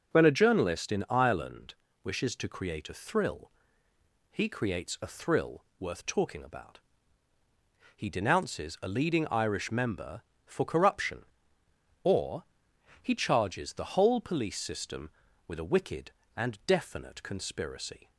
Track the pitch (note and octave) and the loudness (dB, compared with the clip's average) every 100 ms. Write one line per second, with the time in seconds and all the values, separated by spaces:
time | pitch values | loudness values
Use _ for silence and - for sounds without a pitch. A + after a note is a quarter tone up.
0 | _ D#3+ D#3+ C#3 A3 G#3+ G2 E2 - G2 | _ 8 8 8 6 6 4 0 -2 -2
1 | - B2 B2+ F#2 B1+ A#1 - - _ _ | 0 4 4 4 -2 -10 -18 -20 _ _
2 | - F#2+ B2+ - G#2 - F#2 D#2+ - D2+ | -6 -2 -4 -4 -8 -4 -4 -6 -8 -16
3 | - A3 E3+ - - _ _ _ _ _ | -4 0 0 -4 -16 _ _ _ _ _
4 | _ _ _ - A3 - G#2+ F2+ E2+ - | _ _ _ -4 -4 -2 -2 -2 -6 -10
5 | A2 - - D3 B1+ C#2+ _ _ F2+ F2 | -10 -8 0 0 0 -10 _ _ -8 -6
6 | - - F3+ D#2 C2 C2 - - _ _ | -4 -2 -2 -6 -12 -14 -16 -20 _ _
7 | _ _ _ _ _ _ _ _ - _ | _ _ _ _ _ _ _ _ -20 _
8 | G#2+ F2+ G#2+ F3 - - D#2 - F#2+ G#2+ | -6 -2 2 2 2 -8 -10 -8 -4 -2
9 | D#3+ E3 D#3 A2 A2 G2 - A#2 B2 E2+ | 0 0 0 0 2 0 -2 -2 -2 -4
10 | C2 F2+ _ _ _ - C3+ D#3+ G3 - | -10 -12 _ _ _ -6 -2 2 2 2
11 | - C2 - _ _ _ _ _ _ _ | -6 -8 -18 _ _ _ _ _ _ _
12 | E3+ D3+ C#2 B2 - _ _ _ _ - | 2 2 0 -8 -12 _ _ _ _ -10
13 | - A#3+ - C3 G2+ - C#2+ - D#2 - | -4 -2 2 4 2 -4 -10 -8 -2 4
14 | G#3 B3 - E3 G#2 - - D#2 - C#2 | 6 4 0 -4 -2 -6 -8 -8 -8 -10
15 | D2+ _ _ _ - D#2+ E2 F3+ - D2+ | -10 _ _ _ -10 -8 0 0 0 -10
16 | C2+ _ _ - A#2+ G#2+ - F#3 - - | -10 _ _ -6 -6 -4 2 2 2 -12
17 | C2 - - F#2+ - - D#2 C2 - - | -12 -14 -8 -8 -6 -6 -8 -8 -12 -14
18 | - | -20